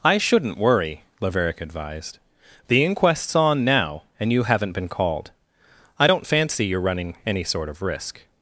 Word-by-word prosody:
"I 195 - +6
shouldn't 225 +2 +2
worry," 80 -12 +1
Laverick 90 -3 -2
advised. 80 -1 -10 0.5
"The 125 +4 +5
inquest's 175 -1 +1
on 155 -4 +4
now 95 - +2 0.2
and 110 +3 0
you 125 0 +3
haven't 110 -4 0
been 90 +1 -6
called. 85 -4 -3 0.7
I - - +7
don't 185 -2 +4
fancy 155 -7 +1
you're 95 -1 -2
running 90 -2 -3
any 95 -5 -2
sort 80 -1 -3
of 75 +4 -12
risk. 95 - -6
95 Hz, 165 wpm, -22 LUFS, 85-135 Hz, 0.7 s, I